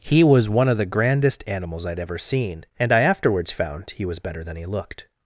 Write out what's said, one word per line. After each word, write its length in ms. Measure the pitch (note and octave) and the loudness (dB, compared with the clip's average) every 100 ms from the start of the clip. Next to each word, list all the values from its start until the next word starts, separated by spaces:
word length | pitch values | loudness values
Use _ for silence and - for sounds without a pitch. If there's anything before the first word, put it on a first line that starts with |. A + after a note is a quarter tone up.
He 200 | - D3+ | 4 6
was 260 | D#3+ C3 G#2+ | 8 6 4
one 180 | G#2+ C3 | 2 2
of 120 | A2 | 0
the 60 | |
grandest 580 | F#2+ G#2+ A#2 C#3 C#3 - | 0 0 0 2 0 -2
animals 400 | - G2 F2+ E2 | -6 -8 -6 -8
I'd 140 | F2 E2+ | -8 -8
ever 180 | F2 F2 | -6 -6
seen, 480 | - C3+ A2 E2 - _ | -4 -4 -4 -8 -16 _
and 120 | A#2+ | 2
I 100 | A2+ | 4
afterwards 500 | D3 F#3+ C3+ F#2+ E2+ | 4 2 2 2 -2
found 400 | - E2 D2 - | -4 -4 -6 -14
he 80 | - | -8
was 160 | F#2 E2 | -8 -6
better 240 | F#2 D#2+ | -8 -10
than 140 | E2 E2 | -10 -10
he 80 | |
looked. 420 | E2+ G2+ - - - _ | -8 -8 -8 -16 -18 _